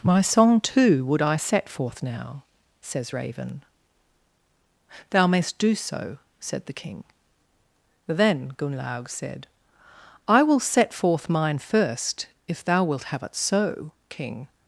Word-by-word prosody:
"My 180 +1 +5
song 225 +3 +6
too 210 - +4
would 150 +3 0
I 150 +1 +2
set 200 +6 -1
forth 125 -4 -7
now," 135 +2 -9 0.4
says - - -7
Raven. 65 -1 -9 1.5
"Thou 185 -2 +5
mayst 180 -2 0
do 220 0 +3
so," 205 - -8 0.2
said - - -7
the - - -10
king. - - -13 1.0
Then 175 -4 +2
Gunnlaug 130 -4 -7
said, - - -9 0.8
"I 240 +6 +7
will 300 -2 +4
set 235 -3 +2
forth 170 -4 -1
mine 155 -3 0
first 195 - -1 0.2
if 170 - -7
thou 180 +1 +3
wilt 145 -6 -3
have 140 -2 -7
it - - -12
so, 195 -6 -1 0.2
king." - - -11
170 Hz, 135 wpm, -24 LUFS, 140-210 Hz, 1.5 s, I